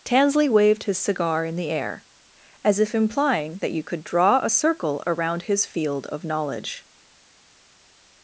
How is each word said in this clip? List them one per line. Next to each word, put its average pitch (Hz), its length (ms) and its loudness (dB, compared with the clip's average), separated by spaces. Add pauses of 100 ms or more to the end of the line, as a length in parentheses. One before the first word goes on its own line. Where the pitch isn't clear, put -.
Tansley 285 460 2
waved 208 360 4
his 190 120 0
cigar 165 480 -2
in 165 120 -6
the 170 120 -4
air, 131 380 -4 (560)
as 202 160 2
if 214 160 2
implying 220 640 0
that - 120 -4
you 160 120 -4
could 160 200 -8
draw 190 380 2
a 226 100 -2
circle 220 580 0
around 170 360 -2
his 202 240 -2
field 143 400 -4
of 156 160 -8
knowledge. 151 640 -6 (1400)